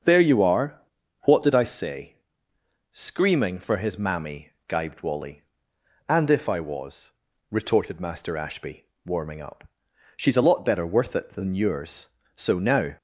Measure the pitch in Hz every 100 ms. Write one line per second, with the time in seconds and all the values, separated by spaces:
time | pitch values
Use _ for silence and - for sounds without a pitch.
0 | - 180 165 120 92 95 147 - _ _
1 | _ _ - 147 147 127 117 - 82 69
2 | - _ _ _ _ _ _ _ _ -
3 | - - 196 170 98 92 - 101 107 104
4 | 98 87 78 73 - _ - 82 82 73
5 | 82 73 71 73 _ _ _ _ _ _
6 | - 165 147 147 - 92 76 71 67 -
7 | - _ _ _ _ 104 - 110 - 82
8 | 87 82 - 78 76 - 73 69 _ _
9 | 87 87 78 76 71 - - _ _ _
10 | _ - - 127 139 - 101 92 85 107
11 | 123 - - - 95 95 104 73 76 -
12 | - _ _ - - 90 104 135 76 76